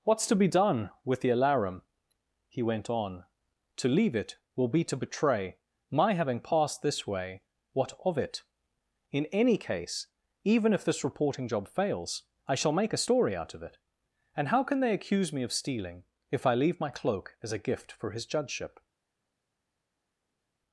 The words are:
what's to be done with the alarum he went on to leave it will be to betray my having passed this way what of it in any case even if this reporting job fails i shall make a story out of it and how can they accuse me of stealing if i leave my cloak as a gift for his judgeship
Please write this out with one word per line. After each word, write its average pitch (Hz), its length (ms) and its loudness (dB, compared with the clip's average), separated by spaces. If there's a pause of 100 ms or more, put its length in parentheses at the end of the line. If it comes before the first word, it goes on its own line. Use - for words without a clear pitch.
what's 220 240 2
to 233 80 6
be 196 120 8
done 156 460 4 (120)
with 131 160 0
the 123 80 0
alarum 120 540 2 (640)
he - 140 -6
went 113 280 -2
on 98 360 -4 (500)
to 127 140 0
leave 165 260 2
it - 220 -4 (180)
will 127 140 0
be 160 160 2
to - 100 -4
betray 117 640 -2 (320)
my 196 240 2
having 139 260 -2
passed 156 420 0
this - 240 -4
way 92 360 -6 (320)
what 135 180 0 (140)
of 175 120 0
it - 260 -6 (680)
in 147 140 -2
any 214 320 2
case - 500 -6 (380)
even 220 260 4
if 180 140 0
this - 180 0
reporting 135 460 -2
job 104 180 -2
fails 151 560 -4 (240)
i 139 80 0
shall 151 160 0
make 202 220 0
a - 120 -2
story 214 320 2
out 82 200 -8
of 82 80 -14
it 78 160 -16 (560)
and 143 140 -2
how 254 140 4
can 269 180 0
they 240 120 2
accuse 196 400 0
me 135 80 -4
of 117 100 -2
stealing 95 540 -6 (240)
if - 160 -2
i 123 100 4
leave 151 260 2
my 151 100 -4
cloak - 500 -4
as 107 120 -8
a 107 120 -6
gift - 280 -4
for 107 180 -8
his 113 160 -8
judgeship - 540 -6 (1900)